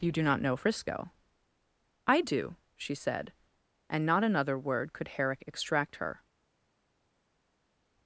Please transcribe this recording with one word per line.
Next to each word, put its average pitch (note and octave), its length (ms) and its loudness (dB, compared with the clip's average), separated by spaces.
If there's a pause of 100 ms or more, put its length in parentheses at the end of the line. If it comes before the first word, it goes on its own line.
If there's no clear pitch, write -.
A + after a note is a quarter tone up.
"You E3+ 100 2
do D#3+ 120 0
not C#3+ 180 4
know C3 160 2
Frisco; - 560 -2 (960)
I D4 160 6
do," A#2 340 -2 (200)
she - 180 -8
said: - 400 -4 (560)
and D#3 160 0
not E3+ 180 4
another C#3+ 340 2
word C3+ 360 -2
could - 160 -8
Herrick C3+ 380 -2
extract - 500 -2
her. - 260 -6 (1800)